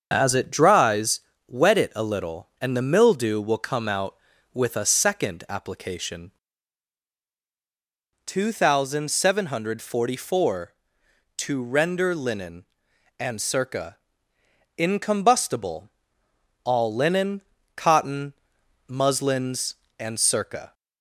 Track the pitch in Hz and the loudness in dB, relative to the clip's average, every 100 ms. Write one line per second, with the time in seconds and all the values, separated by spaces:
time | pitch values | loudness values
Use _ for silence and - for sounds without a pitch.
0 | _ 107 135 127 - - 165 202 123 104 | _ 2 4 2 -2 4 6 8 6 2
1 | 110 - _ _ _ 123 170 202 123 110 | -2 -4 _ _ _ 2 4 4 2 -2
2 | 110 101 87 82 - _ 131 123 131 180 | -2 -2 -4 -10 -16 _ -4 -2 2 6
3 | 233 151 113 107 104 110 - 127 110 98 | 6 4 0 -2 0 -2 -2 -4 -2 -4
4 | 98 _ _ _ _ 123 120 110 104 - | -4 _ _ _ _ -2 -2 0 0 2
5 | 208 202 120 85 - 101 - 92 - 87 | 2 0 -4 -4 -10 -8 -8 -10 -8 -8
6 | - 87 87 _ _ _ _ _ _ _ | -8 -10 -14 _ _ _ _ _ _ _
7 | _ _ _ _ _ _ _ _ _ _ | _ _ _ _ _ _ _ _ _ _
8 | _ _ - 190 214 214 165 143 135 147 | _ _ -6 -2 -2 2 4 4 0 -4
9 | 151 - 185 202 180 120 110 113 - 120 | -2 2 2 2 -2 -4 -4 -6 -4 -2
10 | 120 123 - 185 151 92 85 _ _ _ | -2 -4 -2 2 2 0 -8 _ _ _
11 | _ _ _ - - 139 120 139 170 175 | _ _ _ -10 -4 -4 0 0 0 0
12 | 185 170 127 107 90 85 - _ _ _ | -2 -2 -4 -4 -8 -14 -20 _ _ _
13 | _ _ 123 110 - 135 127 107 82 _ | _ _ -8 -4 -2 -2 -2 -6 -8 _
14 | _ _ _ _ _ _ _ - 170 202 | _ _ _ _ _ _ _ -4 -2 -2
15 | - 208 196 247 - 123 95 80 98 _ | -2 0 2 0 0 -4 -6 -8 -14 _
16 | _ _ _ _ _ _ - 123 113 110 | _ _ _ _ _ _ 0 2 2 2
17 | 151 190 196 196 _ _ _ - 170 156 | 2 2 -2 -6 _ _ _ -2 4 4
18 | 139 139 143 _ _ _ _ _ _ 127 | 2 -6 -8 _ _ _ _ _ _ 0
19 | 139 135 139 131 127 123 - - _ - | 0 2 0 -2 -2 -6 -8 -10 _ -10
20 | 110 113 - 117 98 80 - _ _ _ | -8 0 2 2 -2 -10 -14 _ _ _